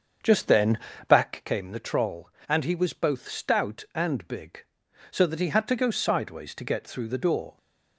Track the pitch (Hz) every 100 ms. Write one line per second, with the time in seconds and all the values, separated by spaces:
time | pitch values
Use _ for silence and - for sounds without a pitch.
0 | _ _ - 214 - 110 107 110 - -
1 | - 131 - - - 110 92 110 - 143
2 | 107 85 - _ - 156 143 170 180 -
3 | 156 135 - - - 220 110 110 - -
4 | 170 139 - 107 80 - - _ _ _
5 | - - 175 156 175 196 214 247 254 -
6 | - 175 107 80 76 - 123 113 - -
7 | 113 127 175 135 80 _ _ _ _